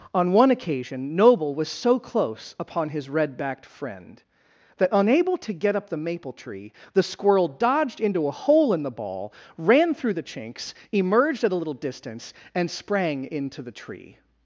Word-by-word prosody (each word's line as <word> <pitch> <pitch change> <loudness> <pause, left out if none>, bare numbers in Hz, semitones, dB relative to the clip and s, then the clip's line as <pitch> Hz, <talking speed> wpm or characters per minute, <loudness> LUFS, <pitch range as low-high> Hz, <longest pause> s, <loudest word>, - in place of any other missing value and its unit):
On 180 -1 +2
one 250 +6 +7
occasion 140 - -4
Noble 200 - +5
was 155 0 -3
so 240 +12 +1
close 215 - -4
upon 165 -2 -4
his 145 -3 -7
red 150 -2 -1
backed 135 -2 -6
friend - - -13 0.6
that, 185 - +3
unable 275 - +3
to 220 - -8
get 205 +4 -1
up 205 -1 -5
the 165 - -4
maple 165 -4 -7
tree, 100 0 -14 0.2
the 190 - +4
squirrel 190 0 +2
dodged 245 - 0
into 190 -8 0
a 140 - -4
hole 295 - +4
in 165 - -1
the 135 -2 -5
ball, 105 -3 -9 0.2
ran 270 - +4
through 240 -6 -3
the 165 -4 -6
chinks, 115 -1 -11 0.2
emerged 225 +7 +2
at 225 - +3
a - - 0
little 165 -4 -4
distance, 125 -4 -10 0.2
and 175 -2 -1
sprang 165 -10 -3
into 140 -1 -7
the 120 -2 -13
tree. - - -16
170 Hz, 180 wpm, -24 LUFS, 140-215 Hz, 0.6 s, one